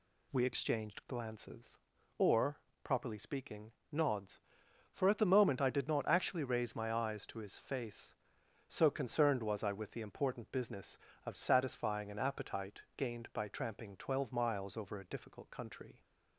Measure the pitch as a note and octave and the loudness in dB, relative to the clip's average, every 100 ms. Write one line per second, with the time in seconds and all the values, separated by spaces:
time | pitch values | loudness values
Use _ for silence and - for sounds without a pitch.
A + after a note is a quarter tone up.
0 | _ _ _ C3 B2 - - A2+ G#2+ - | _ _ _ 2 2 0 0 0 -2 -10
1 | - B2+ A2+ A2 - A#2 - - _ _ | -8 -6 -4 -8 -10 -12 -14 -20 _ _
2 | _ - F#3 A2+ C3+ D3 _ _ - B2+ | _ 2 6 6 4 -2 _ _ -2 -2
3 | B2 G#2+ - C#3 - G#2 G#2+ _ _ D3 | 0 -6 -4 -6 -6 -10 -10 _ _ 0
4 | D3+ G#2 F#2+ - _ _ _ _ _ - | 2 0 -4 -18 _ _ _ _ _ 2
5 | F#3+ G#3 F#3+ G3 G3 B2+ C3 C#3 B2+ D3 | 2 4 6 8 6 4 2 0 0 0
6 | - F3 - F3+ B2+ B2 A#2+ A2+ A2+ A2+ | 4 2 2 -4 0 0 0 -2 0 0
7 | A2+ G#2 - A2+ G#2 - - C3+ A2+ - | 0 -4 -8 -8 -8 -10 -4 -4 -4 -8
8 | - _ _ _ _ _ _ - D#3+ - | -14 _ _ _ _ _ _ 4 4 4
9 | B2+ - D3 C3 A2 G#2 G#2+ G2 G#2 A#2+ | -2 4 6 6 2 0 0 -2 -6 -6
10 | G#2 - C#3 B2+ G#2+ C3+ A#2+ G2+ - - | -8 -2 -2 -2 -4 -4 -4 -6 -8 -10
11 | - - - G#2+ - B2+ C3 - A2+ G#2 | -14 -8 -8 -4 4 4 4 -2 -2 -2
12 | G#2 G#2 C3 - - G2 G2 - - - | -4 -2 -2 -2 -4 -4 -6 -12 -18 -4
13 | B2+ A#2+ A#2 - G#2+ - B2 G#2+ G#2 G2 | -4 -4 -6 -6 -6 -4 -4 -4 -12 -10
14 | - C3+ B2 B2 A#2+ G#2 G2 A2+ G2+ G2+ | -2 0 0 2 2 2 -2 -6 -6 -8
15 | F#2+ C3 - - - - A2+ - A#2 - | -6 -8 -8 -16 -12 -8 -8 -10 -14 -18
16 | _ _ _ | _ _ _